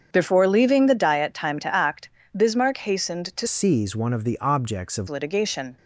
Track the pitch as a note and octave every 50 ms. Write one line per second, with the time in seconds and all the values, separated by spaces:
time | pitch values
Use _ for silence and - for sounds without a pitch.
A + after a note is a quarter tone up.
0 | _ _ - F#3 E3 - F#3+ F#3 F#3+ F#3+ G3 A3 B3+ B3+ C#4 C4+ C4+ C4+ C4+ G#3
1 | F#3 D#3 D3+ D3 D3 - _ - - D3+ D3 D3+ - D#3+ - F#3+ D#3+ D3 D3+ -
2 | - - _ _ _ _ - F#3+ G#3+ A#3 A3 B3 B3+ C4+ C4+ - - G#3 F#3+ F#3+
3 | - - E3+ F3 F3 - _ - A#3 A#3 - - - G3 D#3 A2+ G#2 G2 - A2
4 | A2+ A#2+ B2 A2+ G#2+ A#2+ A2+ - G#2+ C#3 D3 C#3 B2 A2 A2 F#2 F#2 - - -
5 | F#2+ F#2+ D3 C#3 C#3+ D3 F#3 G3+ G#3+ G3+ - D3+ C3 B2+ B2 _ _